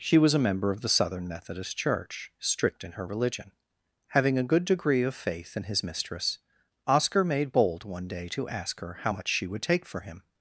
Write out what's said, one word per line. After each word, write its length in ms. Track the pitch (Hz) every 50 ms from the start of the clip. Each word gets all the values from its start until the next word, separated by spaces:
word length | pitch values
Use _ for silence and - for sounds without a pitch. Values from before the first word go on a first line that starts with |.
| -
She 140 | - 170
was 160 | 160 156 151 143
a 60 | 151
member 320 | 131 101 95 95 101 101
of 100 | 98 110
the 80 | 120 110
Southern 380 | - - - 82 92 90 90
Methodist 500 | 90 85 82 - - 87 90 92 - -
Church, 560 | - - 151 120 - - _ - - - - _ _
strict 440 | - - - - - - - _ -
in 100 | 87 -
her 140 | - 95
religion." 460 | 87 101 110 120 123 - - 98 95 _ _ _ _ _ _ _ _ _ _ _ _
Having 260 | - 143 131 139 131 131
a 60 | 127
good 180 | 123 160 170
degree 400 | 175 180 190 175 - 151 135 127
of 100 | 123 131
faith 440 | 131 - - 98 82 85 87 - -
in 80 | 107 90
his 180 | 95 104 -
mistress, 560 | - 87 82 - - - 85 85 - - - - _ _ _ _ _ _ _ _ _
Oscar 380 | - 135 151 - - - 196 190
made 260 | 175 147 139 147 135
bold 320 | - 135 110 90 82 87
one 240 | - 104 92 90 90
day 220 | 90 98 87 87 85
to 180 | - - 127
ask 320 | 127 135 101 87 - - -
her 200 | 87 87 87 -
how 100 | - 113
much 180 | 101 104 -
she 200 | - - - 101
would 160 | 87 98 104
take 240 | - - 175 175 -
for 140 | - - 90
him. 220 | - 98 85 92 _ _ _ _